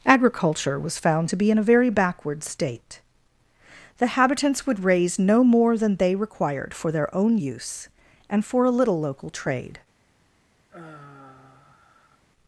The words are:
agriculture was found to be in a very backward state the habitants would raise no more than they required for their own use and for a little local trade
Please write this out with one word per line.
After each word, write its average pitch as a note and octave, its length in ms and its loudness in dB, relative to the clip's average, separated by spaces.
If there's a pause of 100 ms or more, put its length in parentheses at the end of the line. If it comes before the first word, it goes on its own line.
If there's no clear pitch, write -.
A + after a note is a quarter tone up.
agriculture F#3 720 2
was D3+ 180 -8
found E3 320 0
to F3 80 -4
be G#3 160 2
in A3 60 4
a G#3+ 60 2
very A#3+ 260 4
backward F3+ 540 -2
state - 580 -8 (960)
the B3 100 0
habitants C4 580 0
would G3 200 -2
raise F3+ 340 2
no G#3 240 4
more A#3 320 4
than G#3 220 0
they F#3 180 2
required E3+ 580 -4
for - 160 -6
their D#3 240 -2
own A3 240 2
use C3+ 520 -8 (420)
and G#3 160 -2
for B3 180 0
a B3+ 80 2
little A#3+ 280 0
local D3+ 320 -8
trade - 480 -8 (2750)